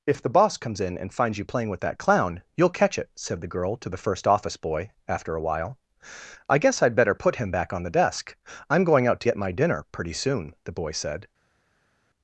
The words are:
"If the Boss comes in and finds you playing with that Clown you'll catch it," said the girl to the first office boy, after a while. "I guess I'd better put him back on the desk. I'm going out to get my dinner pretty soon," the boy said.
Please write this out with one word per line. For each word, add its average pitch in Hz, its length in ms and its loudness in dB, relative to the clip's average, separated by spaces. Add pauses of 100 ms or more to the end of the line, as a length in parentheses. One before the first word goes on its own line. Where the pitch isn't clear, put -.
"If 139 120 2
the 123 140 -2
Boss 202 240 6
comes 104 240 -4
in 90 160 -2
and 92 160 -8
finds 113 240 0
you 98 80 -6
playing 117 240 -2
with 92 120 -6
that - 180 -4
Clown 98 420 2 (160)
you'll 175 160 4
catch - 240 2
it," - 180 -8
said - 240 -8
the 92 80 -8
girl 92 300 -2
to - 120 -10
the 92 120 -8
first - 240 -2
office 101 320 2
boy, 80 320 -4 (180)
after 87 280 -4
a 80 60 -4
while. 80 360 -4 (720)
"I 139 80 6
guess 254 240 2
I'd 123 140 4
better 107 180 4
put 175 220 0
him 104 160 -4
back 87 240 -2
on 87 100 -6
the 87 140 -2
desk. - 400 -2 (320)
I'm 170 160 4
going 135 220 6
out - 120 2
to 117 100 2
get 117 140 2
my 98 140 -4
dinner 110 400 -2
pretty 85 220 -8
soon," 98 500 -4
the - 80 -10
boy 82 180 -6
said. 78 380 -8 (960)